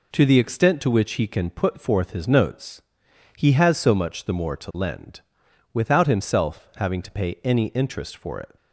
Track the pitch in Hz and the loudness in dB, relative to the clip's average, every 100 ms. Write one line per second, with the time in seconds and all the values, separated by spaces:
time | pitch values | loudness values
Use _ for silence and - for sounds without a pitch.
0 | _ - 139 131 117 - 180 160 135 117 | _ 2 4 4 2 2 2 2 0 0
1 | 104 - 110 107 87 - 190 - - 101 | 0 -4 -4 -2 -4 -2 -4 -2 -2 0
2 | 90 92 87 135 80 - - - _ _ | -2 -6 2 2 2 -4 -20 -20 _ _
3 | _ _ _ - 147 135 175 160 127 98 | _ _ _ 0 2 4 4 2 2 2
4 | 85 - - 90 80 69 - 85 92 50 | -2 -6 -6 -4 -4 -6 -10 -6 -6 -6
5 | 50 - _ _ _ _ _ 117 110 143 | -16 -20 _ _ _ _ _ -6 0 2
6 | 156 101 - 107 78 - _ - 95 90 | 2 0 0 -2 -2 -6 _ -6 -4 -4
7 | - - 90 - 127 123 110 123 135 - | -6 -6 -6 -4 -2 0 0 -2 -4 -6
8 | 67 - - 53 50 _ _ | -12 -12 -12 -12 -14 _ _